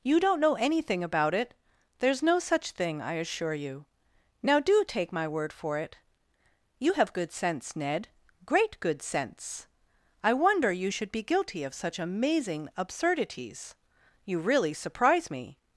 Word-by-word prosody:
You 295 +6 +5
don't 385 -1 +3
know 310 -1 +5
anything 245 - +1
about 160 -1 +1
it. 240 +5 -1 0.5
There's 265 +2 +2
no 340 +2 +5
such 335 -2 0
thing, 165 -5 -3
I 160 - -5
assure 165 0 -3
you. 145 -1 -8 0.6
Now, 285 +1 +5
do 405 +7 +5
take 180 -5 -3
my 160 -2 -2
word 155 -1 -4
for 150 -2 -4
it. 155 - -7 0.8
You 325 +8 +3
have - - +2
good 175 -3 -4
sense, 170 -6 -3
Ned, 155 +6 -3 0.4
great 380 - +3
good - - -2
sense. - - -5 0.6
I 215 - +6
wonder 335 - +4
you 185 +2 -2
should 200 +1 -3
be 220 0 -5
guilty 320 - -1
of 135 0 -7
such 170 0 -5
amazing 185 - -1
absurdities. 335 - -3 0.5
You 180 -3 -2
really 185 - +2
surprise 265 - +2
me. 125 -4 -10
195 Hz, 160 wpm, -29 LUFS, -, 0.8 s, I